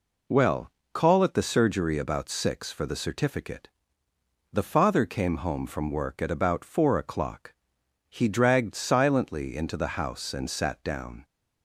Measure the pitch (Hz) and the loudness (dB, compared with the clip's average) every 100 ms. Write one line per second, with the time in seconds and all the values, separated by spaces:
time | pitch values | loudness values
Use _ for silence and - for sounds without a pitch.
0 | _ _ _ 131 120 65 57 _ _ - | _ _ _ 2 4 0 -6 _ _ 2
1 | 165 190 185 - - 123 113 95 82 76 | 4 6 4 2 0 2 2 2 -2 -2
2 | 67 73 - - 95 67 - - 71 73 | -2 -4 -4 -4 -4 -4 -12 -8 -6 -4
3 | - - 147 - - - - _ _ _ | -6 -4 -4 -4 -10 -14 -16 _ _ _
4 | _ _ _ _ _ - - 151 202 190 | _ _ _ _ _ -4 0 2 4 2
5 | 113 - 90 78 85 69 65 - 76 73 | 0 0 0 0 -2 -4 -4 -4 -4 -2
6 | 67 - 82 78 90 85 - - 151 92 | -4 -4 -4 0 0 0 -2 0 2 2
7 | - - 69 - - _ _ _ _ _ | -2 -6 -6 -8 -20 _ _ _ _ _
8 | _ - 120 98 123 127 107 - - 127 | _ -2 0 4 4 4 0 -8 0 4
9 | 143 135 - 78 69 65 80 80 78 - | 4 2 0 -6 -6 -4 -4 -2 -4 -2
10 | 71 65 - 69 65 - 76 - - 71 | -6 -6 -8 -6 -6 -2 -4 -4 -6 -6
11 | 60 58 - _ _ _ | -8 -14 -20 _ _ _